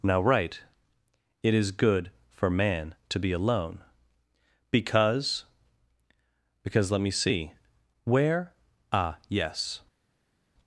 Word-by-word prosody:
Now 95 -1 +3
write: 120 -7 +2 0.8
'It 110 -1 +4
is 105 -3 +3
good 95 -3 +2 0.2
for 95 +10 -1
man 90 -4 0
to - - -1
be 95 - -1
alone, 90 -1 -1 0.9
because' 115 +5 +2 1.2
because 105 -4 +1
let 100 -1 +2
me 100 0 0
see; 80 -4 0 0.5
where 160 +8 +2 0.4
ah, - - 0
yes! - - -2
100 Hz, 100 wpm, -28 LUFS, 95-120 Hz, 1.2 s, It